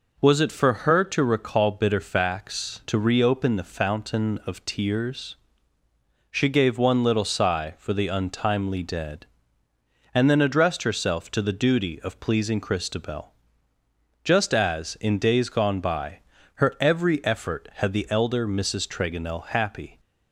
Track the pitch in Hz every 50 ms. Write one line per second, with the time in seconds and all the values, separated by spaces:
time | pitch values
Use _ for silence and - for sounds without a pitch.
0 | _ _ _ _ - 139 147 147 156 131 - - - 131 110 - - 151 160 180
1 | 190 185 - - 143 120 113 107 - - - 113 104 107 101 - 110 104 104 95
2 | - - - 98 90 90 90 98 - - - - - - - - - - - 110
3 | 104 113 120 123 120 120 135 - - 131 113 95 87 - - - 101 95 107 110
4 | 107 - - 110 110 110 107 95 - - 90 - _ - - - 101 101 104 110
5 | 117 123 135 - - - - _ _ _ _ _ _ _ _ _ _ _ _ _
6 | _ _ _ _ _ _ - - 143 139 135 143 135 127 113 120 123 127 127 123
7 | 120 120 113 110 98 - - - 107 92 85 80 78 78 - _ _ - 101 98
8 | 101 85 95 98 92 92 - - - 107 104 101 98 98 95 92 90 - 90 82
9 | 78 76 76 - - _ _ _ _ _ _ _ _ _ _ _ _ _ _ _
10 | _ _ _ 123 127 143 147 147 147 139 127 156 160 180 170 - - 120 98 -
11 | - 101 85 82 - - - 113 104 104 98 101 127 127 127 120 98 87 78 -
12 | - 95 - _ - - 113 110 104 107 113 101 - - 101 90 - - - 90
13 | - - 76 - - _ _ _ _ _ _ _ _ _ _ _ _ _ _ _
14 | _ _ _ _ _ - 170 196 196 - - 113 101 87 80 78 85 - - -
15 | - 110 104 98 110 113 120 127 120 - - 117 107 101 98 95 87 90 82 76
16 | 71 73 85 _ _ _ _ _ _ _ _ - 139 135 - _ 139 147 165 165
17 | 175 175 160 143 - 113 113 - - - 80 - - - - - - 98 95 104
18 | 98 - 107 110 117 120 123 123 117 104 98 98 95 - - 98 - - - -
19 | 90 85 82 85 82 82 82 82 - - - 117 110 98 - - 76 - - _
20 | _ _ _ _ _ _